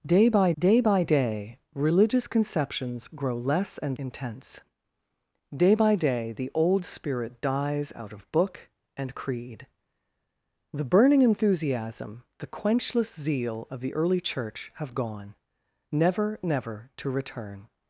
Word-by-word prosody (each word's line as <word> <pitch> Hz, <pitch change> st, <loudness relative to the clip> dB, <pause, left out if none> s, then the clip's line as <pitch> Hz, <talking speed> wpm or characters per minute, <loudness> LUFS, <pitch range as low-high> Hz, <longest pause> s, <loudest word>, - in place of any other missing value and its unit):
Day 200 Hz, +7 st, +6 dB
by 195 Hz, -6 st, +4 dB
day 195 Hz, +10 st, +5 dB
by 205 Hz, -6 st, +4 dB
day, 120 Hz, -7 st, 0 dB
religious 200 Hz, -, +3 dB
conceptions 145 Hz, -, -2 dB
grow 135 Hz, -6 st, -4 dB
less 145 Hz, +11 st, -1 dB
and 135 Hz, -4 st, -4 dB
intense. 130 Hz, -4 st, -9 dB, 1.0 s
Day 185 Hz, +8 st, +6 dB
by 215 Hz, -1 st, +5 dB
day, 125 Hz, -, -1 dB
the 130 Hz, +3 st, -6 dB
old 180 Hz, +4 st, +2 dB
spirit 125 Hz, -7 st, -5 dB
dies 145 Hz, +1 st, -2 dB
out 110 Hz, -2 st, -12 dB
of 100 Hz, -2 st, -17 dB
book 180 Hz, +3 st, 0 dB, 0.3 s
and 135 Hz, -1 st, -6 dB
creed. 120 Hz, -4 st, -8 dB, 1.0 s
The 150 Hz, +1 st, -3 dB
burning 260 Hz, -, +6 dB
enthusiasm, 135 Hz, -, 0 dB
the -, -, -10 dB
quenchless 225 Hz, -3 st, -1 dB
zeal 120 Hz, -7 st, -3 dB
of 130 Hz, -2 st, -9 dB
the 130 Hz, -, -5 dB
early 175 Hz, +4 st, +2 dB
church 125 Hz, -10 st, -5 dB
have 150 Hz, -6 st, -9 dB
gone, 105 Hz, -5 st, -6 dB, 0.6 s
never, 185 Hz, +7 st, +1 dB
never 125 Hz, -7 st, -4 dB
to 140 Hz, -, -6 dB
return. 115 Hz, -6 st, -7 dB
145 Hz, 130 wpm, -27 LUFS, 120-185 Hz, 1.0 s, Day